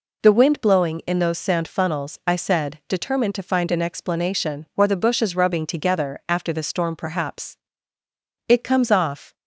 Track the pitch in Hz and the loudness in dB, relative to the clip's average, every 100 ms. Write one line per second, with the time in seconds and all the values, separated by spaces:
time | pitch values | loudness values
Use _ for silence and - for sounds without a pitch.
0 | _ _ 214 208 269 294 214 190 170 160 | _ _ 4 6 4 4 2 4 2 -4
1 | - 180 170 170 - 170 165 - 185 147 | -2 0 0 -2 -2 -2 -2 -2 -2 -2
2 | 143 - - 175 - 170 147 147 _ 185 | -6 -6 -2 -2 0 0 -2 -8 _ -6
3 | - 269 214 196 - 180 175 170 170 - | -2 -2 -2 -4 -2 -2 0 -2 -2 -4
4 | - 170 175 190 160 147 151 - 202 190 | -4 -2 -2 -2 -4 -8 -8 0 0 2
5 | 220 240 208 175 180 170 156 160 180 180 | 0 0 -2 2 0 0 -4 -2 -2 0
6 | 143 139 - 175 - 156 151 - 170 165 | -2 -6 -4 -4 -2 -4 -4 -2 -2 -4
7 | 156 170 151 - - - _ _ _ _ | -6 -6 -6 -8 -16 -18 _ _ _ _
8 | _ _ _ _ - 240 - 262 247 196 | _ _ _ _ 2 2 4 0 4 2
9 | 156 143 - _ | 2 -6 -16 _